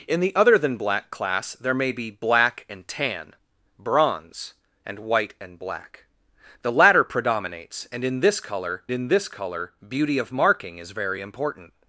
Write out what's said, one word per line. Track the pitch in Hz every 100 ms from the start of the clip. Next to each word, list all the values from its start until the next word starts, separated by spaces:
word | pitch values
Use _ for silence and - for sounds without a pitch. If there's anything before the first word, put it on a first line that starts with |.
| -
In | 165
the | 185
other | 185 214 208
than | 143 117
black | 104 101 -
class, | - 98 95 -
there | - 123
may | 131 131
be | 120 113
black | 101 113 117 120 - -
and | 98 92
tan, | - 139 90 78 _ _ _ _ _
bronze, | 107 135 151 85 82 - - _ _ _
and | - 101
white | 110 113 107 -
and | 92 87
black. | 92 82 82 - _ _ _ _ - -
The | 120
latter | 120 190 180
predominates, | 131 127 117 110 92 85 85 - -
and | 120
in | 127 127
this | 180 202
colour | - 101 90 90 -
in | 123 123
this | 196 -
colour, | - 95 85 87 _ 104
beauty | 131 151 139
of | 117
marking | 131 175 196 92 85
is | 87
very | 101 98 95
important. | 98 117 147 - 85 _